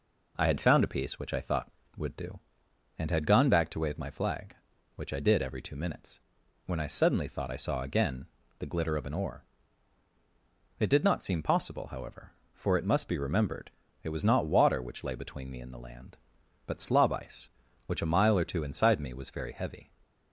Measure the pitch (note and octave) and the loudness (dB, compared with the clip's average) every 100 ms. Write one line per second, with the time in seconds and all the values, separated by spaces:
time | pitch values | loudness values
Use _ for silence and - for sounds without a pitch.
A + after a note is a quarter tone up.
0 | _ _ _ - E2 C#2+ B2 C#3+ G#2 C#2 | _ _ _ 0 2 4 4 4 2 -2
1 | C2 - C#2 C#2 - C2+ - _ _ - | -4 -6 -4 -6 -2 -2 -2 _ _ -6
2 | D2 - F2 F#2 _ _ _ _ _ - | -6 -4 -10 -10 _ _ _ _ _ -6
3 | D#2+ E2+ D#2 G#2+ C#3+ F2+ E2 - D#2 D2 | 0 0 4 4 6 4 2 -2 -2 -2
4 | C#2+ - G#2 D#2 - - _ _ _ - | -8 -4 -4 -4 -10 -20 _ _ _ -10
5 | D#2 C#2 D2 G2 C2 C2 - C#2+ E2+ - | -6 0 4 4 2 -6 -8 -6 -6 -6
6 | - - _ _ _ _ - E2+ D2+ - | -14 -20 _ _ _ _ -4 -2 -2 2
7 | E3 A#2+ C#2+ - C2 B1+ - C#2 C#2 G#2+ | 2 2 -2 -4 -4 -4 -2 -2 -2 0
8 | F#2+ C2 C2+ _ _ _ D2 E2+ E2 D2+ | 0 -2 -10 _ _ _ -4 -2 0 -2
9 | C2+ D#2 F2+ - _ _ _ _ _ _ | -2 -4 -4 -6 _ _ _ _ _ _
10 | _ _ _ _ _ _ _ _ G2+ D3 | _ _ _ _ _ _ _ _ 2 4
11 | F#3 - - E2+ - E3+ - C#2+ - C2 | 4 0 0 -2 2 0 0 -8 -8 -8
12 | A#1 - - _ _ _ G#2 F2+ F#2+ C#3+ | -8 -12 -20 _ _ _ 2 2 2 0
13 | - D#2+ C#2 F2+ G2 - - _ _ _ | 0 -2 0 2 0 -2 -10 _ _ _
14 | E2 D#2 G2+ B2 D#2 F#2 C#3+ C#2 A#1+ - | -6 0 2 2 4 4 4 2 -4 -6
15 | C#2+ B1 A#1+ - C2+ B1+ B1 B1 A#1+ A#1+ | -6 -6 -8 -8 -8 -8 -10 -12 -12 -14
16 | C2+ - _ _ _ _ - - - C3+ | -16 -20 _ _ _ _ -8 -4 2 4
17 | A#2+ D2 - - - _ _ _ - F2 | 4 2 -6 -16 -18 _ _ _ -4 -2
18 | D#2+ E2+ G#2+ G2+ E2 F2 C#2+ C#2 A2+ F2 | 2 4 6 4 2 0 -2 2 2 2
19 | C#2 B1+ C2 - A#1+ - F#2 - - _ | -2 -6 -8 -6 -8 -6 -8 -8 -20 _
20 | _ _ _ | _ _ _